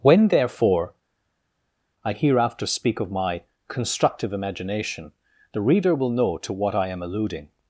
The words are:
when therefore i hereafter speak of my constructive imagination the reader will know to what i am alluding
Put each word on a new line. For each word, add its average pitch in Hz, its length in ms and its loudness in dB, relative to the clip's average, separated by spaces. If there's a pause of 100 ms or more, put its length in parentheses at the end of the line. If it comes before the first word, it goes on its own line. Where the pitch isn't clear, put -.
when 190 280 8
therefore 110 640 2 (1080)
i 107 80 -2
hereafter 120 560 0
speak - 320 -2
of 95 140 -6
my 92 300 -4 (260)
constructive 120 640 -2
imagination 98 800 -6 (400)
the 107 80 -4
reader 170 340 2
will 131 160 -2
know 117 280 0
to - 140 -8
what 98 220 -2
i 95 140 0
am 90 120 -8
alluding 87 460 -4 (220)